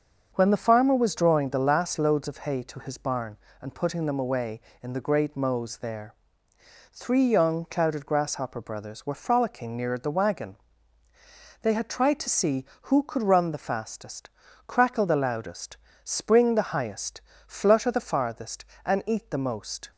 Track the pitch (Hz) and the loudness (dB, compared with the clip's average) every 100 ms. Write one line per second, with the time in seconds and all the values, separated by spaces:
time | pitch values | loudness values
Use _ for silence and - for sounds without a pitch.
0 | _ _ _ - 190 202 - 233 269 262 | _ _ _ 2 2 4 4 6 6 2
1 | 226 - 170 156 139 131 135 151 175 - | 2 4 4 4 2 0 2 2 0 0
2 | 151 151 147 - 151 131 123 127 139 - | 2 2 -2 -8 -6 -6 -6 -12 -12 -8
3 | 135 127 113 104 _ _ 135 - 170 170 | -4 -4 -4 -12 _ _ -14 -4 -2 0
4 | 156 139 127 131 117 110 _ _ 123 127 | -2 -2 -2 -2 -2 -8 _ _ -8 -6
5 | 147 147 147 135 135 123 117 - 117 110 | 0 2 2 0 -2 -2 -4 -8 -8 -8
6 | 107 _ _ _ _ _ - - - - | -12 _ _ _ _ _ -20 -20 -20 -14
7 | - 254 254 208 165 165 165 - 160 151 | -2 2 4 4 4 0 -4 0 0 0
8 | 143 147 147 - 131 123 110 107 104 110 | -2 0 0 -4 -6 -8 -8 -8 -8 -10
9 | - 143 - 240 233 - 117 117 123 123 | -8 -8 0 0 0 -4 -8 -4 -4 -4
10 | 147 160 208 180 101 101 _ _ _ _ | -4 0 -2 -2 -10 -12 _ _ _ _
11 | _ _ - - - - 220 220 226 - | _ _ -20 -20 -20 -4 -2 0 -4 0
12 | 262 294 - - 165 131 131 - - 277 | 0 0 -4 -2 0 -2 -6 -20 2 2
13 | 294 262 208 185 175 156 - 117 110 - | 2 -2 4 4 4 -4 -4 -6 -6 -14
14 | - - - _ - - - - 247 - | -16 -16 -20 _ -20 -20 -4 2 2 2
15 | 190 151 131 113 110 85 - - _ _ | 2 2 2 -2 -6 -14 -16 -18 _ _
16 | - - - 226 240 220 - 160 117 95 | -10 -10 4 4 6 2 0 -4 -4 -8
17 | - - _ - _ - 202 220 247 233 | -12 -14 _ -20 _ 0 4 6 4 -2
18 | - 147 120 113 110 - - - - 196 | -2 -2 -2 -4 -12 -14 -16 -10 0 0
19 | - 220 _ 139 131 110 - - - | 0 -4 _ -4 -2 -4 -8 -14 -14